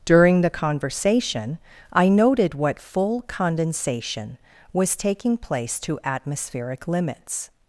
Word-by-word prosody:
During 175 +1 +8
the 175 - +3
conversation, 150 - -1 0.3
I 180 +1 +5
noted 215 - +5
what 145 -1 -1
full 205 +6 -2
condensation 145 - -3 0.3
was 185 -1 +2
taking 205 +4 -1
place 120 - -4
to 155 -3 -5
atmospheric 130 -1 -6
limits. 170 -5 -4
165 Hz, 110 wpm, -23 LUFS, 135-190 Hz, 0.3 s, During